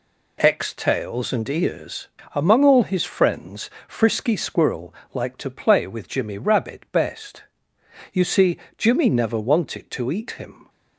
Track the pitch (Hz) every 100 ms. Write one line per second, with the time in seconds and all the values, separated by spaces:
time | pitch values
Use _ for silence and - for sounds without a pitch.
0 | _ _ _ - 151 - - - - 95
1 | 87 120 120 120 113 156 156 78 76 -
2 | - _ - 147 160 240 285 262 - 185
3 | - - 135 78 80 101 - - - -
4 | - - - 214 - - 147 82 87 -
5 | - 131 123 - 135 - - 190 92 110
6 | 92 135 107 101 160 214 - - _ 170
7 | 123 - - - _ _ _ _ _ -
8 | - 185 175 - 185 165 - _ 214 254
9 | 269 120 113 113 107 160 156 101 - -
10 | 120 190 233 - 98 - - _ _